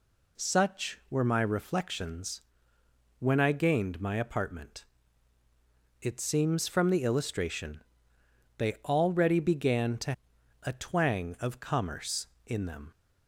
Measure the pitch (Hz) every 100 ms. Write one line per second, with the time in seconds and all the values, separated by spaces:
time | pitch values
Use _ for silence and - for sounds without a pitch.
0 | _ _ _ - - 185 196 - - -
1 | _ 131 120 113 110 104 - 185 - -
2 | 87 82 95 - _ _ _ _ _ _
3 | _ _ 127 139 143 143 165 143 95 85
4 | 98 104 117 - 95 82 73 - - _
5 | _ _ _ _ _ _ _ _ _ _
6 | 123 - - 151 156 165 - 180 180 185
7 | 123 127 - - 85 - 76 76 _ _
8 | _ _ _ _ _ - 110 - - 147
9 | 170 175 170 170 160 151 135 120 117 117
10 | - 127 _ _ _ _ - 127 - 175
11 | 156 101 85 87 123 123 - 143 90 73
12 | - - - _ - 113 92 73 73 _
13 | _ _